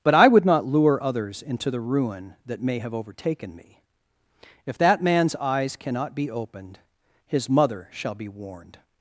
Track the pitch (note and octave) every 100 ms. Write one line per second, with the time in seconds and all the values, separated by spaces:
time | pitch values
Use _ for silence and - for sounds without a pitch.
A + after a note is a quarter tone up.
0 | D3+ D3+ B3 A3+ F3+ D#3 A2 D3+ D3+ C#3
1 | C3+ B2 G2+ G2 - B2 C#3 B2 A#2 C#3
2 | B2 G2 F#2+ - A#2+ A2 B2+ B2 A2+ A2+
3 | G#2+ F#2+ E3 D#3 G2 E2 - _ _ _
4 | _ _ _ _ - _ - - E3+ G3+
5 | F3 E3+ E3 - C#3 C3+ C3+ - C#3 B2
6 | D3 C#3+ C#3+ A#2 A2 G2+ F#2+ G2 _ _
7 | _ _ _ C#3 B2 C#3 C#3+ G2+ F2 -
8 | - G#2+ G#2 G2+ G2 F2+ F2 - _ _